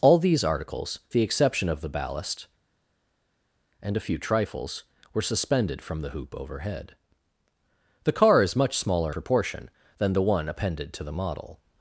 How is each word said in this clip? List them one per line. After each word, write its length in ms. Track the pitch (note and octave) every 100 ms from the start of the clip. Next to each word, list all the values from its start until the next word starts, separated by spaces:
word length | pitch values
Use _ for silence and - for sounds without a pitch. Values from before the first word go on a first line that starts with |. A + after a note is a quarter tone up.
All 160 | C3 E3+
these 260 | F3+ D#3
articles, 560 | D#2+ D#2 - - - - _
the 100 | A#2+
exception 460 | A2 - C#3 - F2+
of 120 | D2+
the 80 | D#2
ballast, 580 | C#2 C#2 C#2 - - - _ _ _ _ _ _ _ _ _ _ _ _ _
and 140 | G#2 G#2
a 100 | -
few 100 | D#2+
trifles, 680 | - A2+ G#2 C2 C2 - - _ _
were 100 | A2
suspended 600 | - A2 - C3 G2 C2+
from 200 | - D#2+
the 80 | C#2+
hoop 220 | D2+ C2 -
overhead. 580 | C#2 C#2 G2 F#2+ - _ _ _ _ _ _ _ _ _ _ _
The 80 | -
car 300 | - A3 D#3
is 120 | F#2+
much 240 | B2 C3+ -
smaller 340 | - F2 D#2+
proportion, 580 | D2 - B2 G2 - - _ _ _
than 160 | G2+
the 80 | F#2+
one 260 | F#2+ F#2 D#2
appended 460 | - G2+ D2+ D2
to 100 | -
the 80 | D2
model. 480 | D#2+ F#2+ D2 - D#2+ _ _